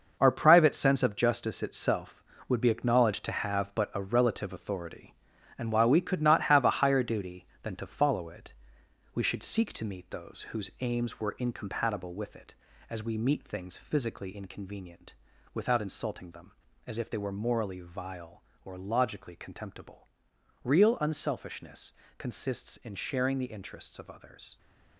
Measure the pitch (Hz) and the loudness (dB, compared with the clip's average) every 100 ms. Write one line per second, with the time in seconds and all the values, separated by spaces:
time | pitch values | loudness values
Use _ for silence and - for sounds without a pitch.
0 | _ _ 135 131 156 170 151 - 139 139 | _ _ 4 6 8 8 8 4 4 4
1 | 120 101 120 117 117 - - - - 95 | 2 2 2 2 -2 -4 -2 2 2 0
2 | 87 - _ - - 120 117 110 120 123 | -4 -18 _ -20 -2 2 2 2 4 6
3 | 113 101 - - 104 101 95 - 104 101 | 4 2 -6 -4 -2 -2 0 -2 -2 -2
4 | 98 120 123 - 95 90 - 95 85 - | 2 4 4 2 -8 -8 -6 -4 -6 -12
5 | - _ _ _ _ - 113 110 117 156 | -20 _ _ _ _ -8 0 4 6 4
6 | 180 165 151 160 - 147 123 - 139 135 | 2 0 4 4 6 4 4 2 2 2
7 | 120 110 92 90 _ _ 107 92 98 - | 2 -2 -4 -10 _ _ -10 -8 -10 0
8 | 147 101 82 87 - - - - _ _ | 0 0 -4 -12 -18 -20 -20 -20 _ _
9 | _ - - 110 - - 226 - 107 92 | _ -4 -2 0 0 2 0 -2 -6 -6
10 | - 90 85 - - 113 - - 123 120 | -8 -10 -10 -12 -6 -6 -6 -4 -2 0
11 | 120 - 104 - 123 - 101 - 117 101 | -2 -2 -4 -2 -4 -2 -6 -2 -2 -2
12 | 90 90 104 - - - _ - - 113 | -6 -6 -8 -10 -20 -20 _ -20 -8 -6
13 | 110 110 120 151 - 98 90 - - 151 | -4 0 0 0 -4 -8 -8 -12 -2 0
14 | 113 - 95 101 98 - 95 101 90 85 | 0 -4 -10 -8 -10 -10 -8 -8 -10 -16
15 | - - _ _ _ 117 107 120 101 - | -20 -20 _ _ _ -6 0 0 0 -4
16 | 113 - 87 82 90 _ _ _ - 113 | -4 -6 -14 -16 -20 _ _ _ -6 -4
17 | 110 110 101 98 117 117 104 92 87 92 | -2 -2 -2 -2 0 0 0 -6 -10 -8
18 | 92 90 85 - _ _ 98 92 98 117 | -8 -8 -12 -18 _ _ -12 -10 -2 2
19 | 123 - - 85 - - 101 - - - | 2 -2 -14 -14 -12 -10 -10 -10 -16 -18
20 | _ _ _ _ _ _ 123 151 214 233 | _ _ _ _ _ _ 2 6 6 4
21 | 151 156 - 120 95 - - - - _ | -2 0 -2 -4 -8 -12 -14 -12 -12 _
22 | - _ 123 - - 120 - - 120 101 | -20 _ -6 -4 -2 -4 -4 -8 -8 -8
23 | - 131 127 135 127 107 92 90 - - | -4 -2 0 0 -4 -8 -12 -10 -8 -8
24 | 92 82 - - - - _ _ _ | -10 -16 -18 -18 -16 -16 _ _ _